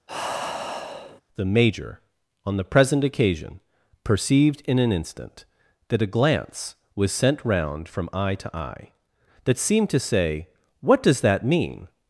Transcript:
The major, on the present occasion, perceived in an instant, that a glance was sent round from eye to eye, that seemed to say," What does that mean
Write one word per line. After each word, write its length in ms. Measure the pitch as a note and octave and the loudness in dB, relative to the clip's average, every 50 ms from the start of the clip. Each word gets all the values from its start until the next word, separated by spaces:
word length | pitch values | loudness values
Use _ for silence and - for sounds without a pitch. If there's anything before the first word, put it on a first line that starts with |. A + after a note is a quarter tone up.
| _ - - - - - - - - - - - - - - - - - - - - - - - _ _ _ | _ -12 -10 -8 -8 -8 -8 -8 -8 -8 -8 -8 -10 -10 -10 -12 -12 -14 -14 -16 -16 -18 -20 -20 _ _ _
The 100 | - G2 | -4 -2
major, 560 | F#2+ G2+ A#2 A#2+ A2+ G2 - C#2 A1 G1+ _ _ _ _ _ _ _ _ _ _ | 2 4 4 4 4 2 -2 -12 -14 -16 _ _ _ _ _ _ _ _ _ _
on 120 | G2+ G2 | -4 -4
the 80 | G2 F#2 | -4 -4
present 400 | _ - C3+ C3+ B2+ D3+ C#3 C#3+ | _ 4 4 4 4 2 0 0
occasion, 560 | C3+ - - A#2+ G2 F2 D#2 - - - - _ _ _ _ _ _ _ _ _ | -2 2 2 2 2 2 0 -6 -14 -16 -20 _ _ _ _ _ _ _ _ _
perceived 600 | - G#2 G2 - - C#3 C#3 D3 D3+ C#3 - - | 0 0 0 2 2 4 4 4 4 2 -2 -4
in 140 | - B2+ B2+ | 0 2 2
an 120 | B2 A#2 | 2 2
instant, 540 | G2+ E2+ D#2+ - - - A#1 - _ - - _ _ _ _ _ _ _ _ _ | 0 -2 -2 -6 -12 -14 -16 -16 _ -20 -20 _ _ _ _ _ _ _ _ _
that 120 | A#2+ G#2 | -2 0
a 60 | A2+ | 0
glance 680 | G2 G2 A#2 C3 D#3+ C#3 D#2+ - - - - - - - _ _ _ _ | 0 2 2 2 2 2 0 -2 -8 -14 -14 -14 -14 -16 _ _ _ _
was 160 | G2+ G2+ F#2+ | -2 -2 0
sent 320 | - - - B2+ D3+ - - | 0 2 2 2 2 0 0
round 420 | A#2+ G2+ F2 D#2 D2 D2 D#2 D#2+ | 0 0 0 0 -2 -6 -8 -12
from 220 | - - G2 E2+ - - | -8 -6 -6 -6 -4 -4
eye 220 | F#2 G2 G2 G2 | -4 -2 -2 -4
to 200 | - - - - | -6 -8 -10 -10
eye, 360 | E2 D2 B1 G1+ - B1+ _ _ _ _ _ _ _ _ _ _ _ _ | -8 -8 -8 -10 -14 -18 _ _ _ _ _ _ _ _ _ _ _ _
that 120 | - B2 | -2 0
seemed 320 | - - - G#3 A3 G#3+ - | 0 0 0 2 2 2 2
to 80 | - C#3 | 0 -2
say," 500 | - - - G2 F2 D#2+ D2+ D2+ D#2 _ _ _ _ _ _ _ | -2 0 0 0 0 0 -2 -6 -8 _ _ _ _ _ _ _
What 220 | - D3 - C#3 - | 2 2 2 4 4
does 180 | G3+ C3+ - | 2 2 4
that 240 | - G#2+ G2 F#2 - | 2 2 2 2 0
mean 420 | B2 E3+ E3+ A2 C#2 B1 G1+ - _ _ _ _ | 0 0 0 0 -2 -6 -12 -16 _ _ _ _